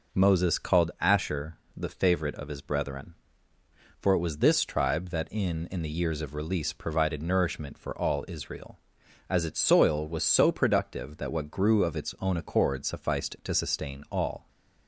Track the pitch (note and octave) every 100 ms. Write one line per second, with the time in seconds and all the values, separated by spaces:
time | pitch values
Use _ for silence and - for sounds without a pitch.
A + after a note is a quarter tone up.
0 | _ F#2 G2 F#2 F2 - - F2+ E2+ -
1 | E2+ G2+ - D2 D2+ - _ - F2 -
2 | F#2 E2 D2 - D2 C#2+ - D2 C#2+ C2+
3 | D#2 - _ _ _ _ _ _ - _
4 | G2 F#2 E2+ D2+ B2+ D#3+ - - C2+ D2+
5 | F2+ E2+ D#2+ G#2+ F#2 E2 E2 F#2 D#2 D#2+
6 | E2+ D2+ D2+ D2 D#2 F#2 D2 - E2 D#2
7 | D#2 D2+ E2 F#2 F2 - C#2+ - C#2+ -
8 | E2+ D2 - E2 - C#2+ - - _ _
9 | _ - _ F#2 E2 - - F3 G#2 D2+
10 | D#2 D#2+ - - D#3+ E3 A#2+ G2 - C2+
11 | C2 D2+ C#2 D#2+ D2+ - G#2 A2 E2+ D#2
12 | - - F#2+ F2 - A2+ E2 C2+ - -
13 | - D2 - - - E2+ E2 - C#2+ C2+
14 | - F#2+ D#2 - _ _ _ _